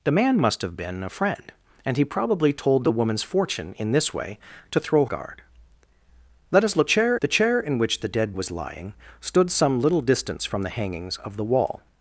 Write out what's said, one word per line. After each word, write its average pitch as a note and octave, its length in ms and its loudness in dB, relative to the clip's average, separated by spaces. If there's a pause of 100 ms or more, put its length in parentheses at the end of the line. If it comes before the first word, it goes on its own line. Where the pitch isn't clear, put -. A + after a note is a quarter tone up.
The D3 80 2
man A#3+ 280 2
must A#2 240 2
have E2+ 120 -6
been F2+ 280 -6
a F#2 60 -6
friend, - 420 -4 (340)
and B2+ 100 -2
he C#3+ 100 2
probably F3 480 2
told C3+ 320 2
the A#2+ 60 4
woman's A2+ 300 0
fortune G2 560 -2
in A2 140 -2
this D3 200 2
way - 280 -8 (320)
to - 80 0
throw D3 260 2
guard. - 380 -8 (1080)
Let G3+ 140 6
us G#3 100 -2
look D#3 140 2
chair," A#3+ 360 2
The - 80 0
chair A#3 320 2
in C#3 180 -2
which A2+ 220 0
the G#2 80 -4
dead G#2+ 260 0
was F#2 180 -6
lying, E2 440 -8 (260)
stood F3+ 320 2
some C#3 280 2
little D#3 220 2
distance A#2 420 0
from G2 200 -4
the F#2 120 -6
hangings F#2 420 -6
of G2+ 180 -12
the G#2+ 100 -4
wall. B2 360 0 (200)